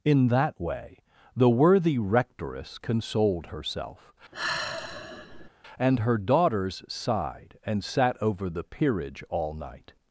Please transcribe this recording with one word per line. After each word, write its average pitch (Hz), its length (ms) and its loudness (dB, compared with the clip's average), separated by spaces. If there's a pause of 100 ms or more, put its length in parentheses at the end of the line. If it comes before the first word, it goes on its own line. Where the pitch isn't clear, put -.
In 139 260 6
that 131 300 0
way - 400 -8 (360)
the 123 140 6
worthy 160 480 6
Rectoress 95 800 -2
consoled 107 720 0
herself, - 680 -10 (1600)
and 127 220 2
her 117 180 2
daughters 107 720 0
sighed - 760 -6
and 101 200 -2
sat 127 360 0
over 98 300 -2
the 82 140 -6
Peerage 85 640 -2
all 78 260 -4
night. - 380 -14 (180)